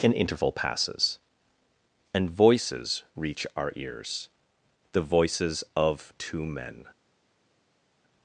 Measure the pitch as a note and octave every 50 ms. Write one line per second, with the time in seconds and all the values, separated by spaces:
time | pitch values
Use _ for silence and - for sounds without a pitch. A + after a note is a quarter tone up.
0 | - A#2 - - G2 F2 E2 - - C2+ - - - C2+ A#1 - - - - -
1 | - - - _ _ _ _ _ _ _ _ _ _ _ _ _ _ _ _ _
2 | _ _ - F#2+ F#2+ E2+ F2 F#2 G#2+ A#2 A#2+ A#2 - - C2+ B1 A#1 - - -
3 | - _ _ D#2+ D#2+ D2+ C#2+ - - - _ D2 C#2+ C#2+ - - C2+ B1+ A#1+ A1
4 | A1 - - - - - _ _ _ _ _ _ _ _ _ _ _ _ - F#2+
5 | D#2+ C#2+ E2+ E2+ E2 D#2+ - - F2+ E2 D#2+ - - _ _ D#2 D#2 D#2 D2+ C#2+
6 | - - _ _ - - - E2 D#2 D#2 D2 C2 B1 B1 A1+ A1+ - - - _
7 | _ _ _ _ _ _ _ _ _ _ _ _ _ _ _ _ _ _ _ _
8 | _ _ _ _